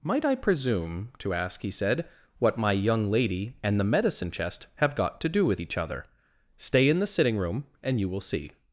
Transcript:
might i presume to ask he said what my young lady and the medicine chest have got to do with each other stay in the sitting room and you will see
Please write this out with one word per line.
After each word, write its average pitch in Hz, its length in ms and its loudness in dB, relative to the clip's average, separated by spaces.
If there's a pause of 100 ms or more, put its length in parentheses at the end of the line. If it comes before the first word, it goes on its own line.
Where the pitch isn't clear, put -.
might 254 220 -2
i 269 100 2
presume 113 840 -2
to 98 140 -4
ask 87 280 -4
he 98 100 -4
said 117 360 -2 (320)
what 113 180 2
my 107 140 2
young 104 400 2
lady 107 500 0
and 104 180 2
the 98 40 4
medicine 123 480 0
chest - 360 -6 (100)
have 143 180 0
got - 260 -2
to 160 80 0
do 190 160 2
with 95 160 2
each 85 180 -6
other 80 280 -6 (520)
stay 135 320 4
in 165 100 2
the 202 80 0
sitting 127 300 2
room 98 300 -2 (160)
and 131 160 0
you 95 80 0
will 95 140 -4
see 73 300 -6 (220)